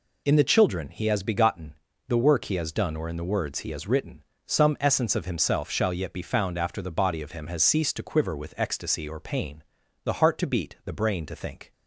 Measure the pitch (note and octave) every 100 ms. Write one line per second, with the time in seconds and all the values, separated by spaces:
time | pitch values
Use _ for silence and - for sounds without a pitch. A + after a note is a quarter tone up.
0 | _ _ - D3+ C#3 - G3 F2+ D2 -
1 | G#2+ G#2+ G2 G2+ A2+ - D2+ - _ _
2 | - A#2+ C3 C#3 - F#2 D#2+ F#2 F2+ D#2+
3 | E2 E2 E2+ G2+ D2+ - - D2 F#2 C3
4 | E2+ C#2 _ _ - - D3+ D3 C#3+ -
5 | A2+ A2 F2+ E2+ - D#2 - - G2 F2+
6 | F#2 F#2 - A#2+ F#2+ E2+ E2+ - F2+ E2
7 | F#2+ E2 D2 E2 D2+ E2+ - D#3 D#3 -
8 | - D#3 G2+ D2+ D2+ - A2 - E2 -
9 | D2+ D#2+ - C#3 D#2 D2+ _ _ _ _
10 | - - D#3+ D#3 D3+ B2 D#2 - - D#2+
11 | A2 F#2 D#2 E2 D#2 C#2+ - _